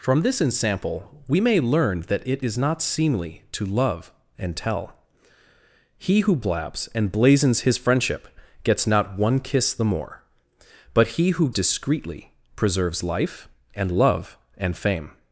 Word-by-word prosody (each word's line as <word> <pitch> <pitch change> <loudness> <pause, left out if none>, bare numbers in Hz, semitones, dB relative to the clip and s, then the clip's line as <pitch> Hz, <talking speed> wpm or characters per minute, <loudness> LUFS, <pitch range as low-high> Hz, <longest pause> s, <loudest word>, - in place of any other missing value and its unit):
From 130 +4 +3
this 255 +2 +1
ensample 120 - -2
we 150 +7 +3
may 225 -2 +4
learn 125 - +1
that 100 - -2
it 135 +1 -2
is 120 -2 -2
not 150 +5 0
seemly 130 - -1
to 105 - -4
love, 120 +5 -1 0.2
and 85 -3 -7
tell. - - -4 1.0
He 200 +3 +2
who 205 -3 +3
blabs 90 - -4
and 105 -4 0
blazons 130 +3 +5
his 125 -2 +2
friendship 125 0 +1 0.4
gets - - +2
not 105 -2 +2
one 110 +6 +2
kiss 130 -1 +1
the 115 - -1
more; 105 -3 -3 0.7
but 115 0 +6
he 170 +2 +1
who 165 -6 +1
discreetly 95 -6 -1 0.2
preserves 90 -3 0
life 85 0 -4 0.3
and 95 -2 -2
love 90 - +2 0.2
and 90 -3 -3
fame. 90 -8 -3
120 Hz, 150 wpm, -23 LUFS, 100-140 Hz, 1.0 s, but